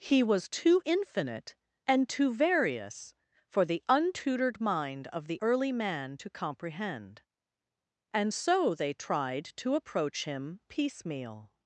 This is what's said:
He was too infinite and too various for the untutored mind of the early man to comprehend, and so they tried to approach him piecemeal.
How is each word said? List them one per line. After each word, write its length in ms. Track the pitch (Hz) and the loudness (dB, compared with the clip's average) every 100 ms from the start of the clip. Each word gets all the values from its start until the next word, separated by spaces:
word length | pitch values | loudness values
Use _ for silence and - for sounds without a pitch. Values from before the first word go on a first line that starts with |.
He 200 | - 269 | 4 4
was 260 | 226 202 - | 6 2 0
too 320 | - 339 359 | -2 4 4
infinite 680 | 302 359 403 202 135 113 - - _ _ | 4 0 0 -4 -4 -6 -12 -20 _ _
and 240 | - 262 262 | 2 2 2
too 240 | - 277 | 2 0
various 800 | 226 320 349 185 120 101 - - _ _ _ _ | 4 2 4 2 -2 -8 -14 -18 _ _ _ _
for 180 | 202 | 0
the 180 | 165 170 - | 2 0 4
untutored 720 | 269 349 370 277 254 254 220 | 4 4 0 -2 0 0 0
mind 460 | 220 170 143 135 131 | -2 0 -2 -8 -8
of 140 | 165 151 | -8 -6
the 120 | 165 | -2
early 320 | 220 254 269 | 0 2 0
man 460 | 247 208 151 135 139 | -2 -2 -4 -6 -10
to 120 | 196 | -12
comprehend, 960 | - 160 135 170 156 208 131 101 107 _ _ _ _ _ _ _ _ _ | -6 -6 -6 -8 -6 -6 -6 -10 -18 _ _ _ _ _ _ _ _ _
and 180 | 214 214 | -2 0
so 440 | - - 370 294 | 0 2 4 4
they 180 | 160 143 | 2 -2
tried 520 | 139 - 160 131 131 156 - | -4 -2 -2 0 -4 -6 -6
to 180 | 254 | -2
approach 500 | 294 - 190 147 - | -2 -2 -2 -2 -4
him 360 | 156 135 143 185 _ | -6 -6 -8 -12 _
piecemeal. 840 | - 285 - 170 139 120 107 107 _ | -2 -2 -4 -8 -6 -8 -12 -18 _